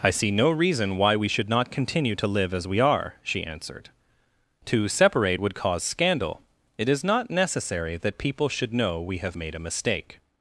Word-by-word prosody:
I 100 - +7
see 100 +3 +1
no 110 +10 +4
reason 155 - +1
why 105 +2 +5
we 105 -1 0
should 110 0 -1
not 120 +2 +2
continue 130 -3 -1
to 110 - -1
live 100 -3 -1
as 90 0 -4
we 95 +4 -1
are," 140 +3 +3
she - - -3
answered. - - -11 0.8
"To 110 -4 +1
separate 100 - +4
would 100 -1 -2
cause 85 -2 -2
scandal. 175 +1 0 0.3
It 110 - -2
is 140 0 +2
not 225 +5 +1
necessary 85 - -1
that 100 +4 -4
people 145 +1 -1
should 125 -1 -3
know 105 -9 0
we 90 +1 -6
have 95 -2 -6
made 80 -1 -8
a - - -8
mistake. 85 0 -3
105 Hz, 195 wpm, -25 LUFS, 95-140 Hz, 0.8 s, I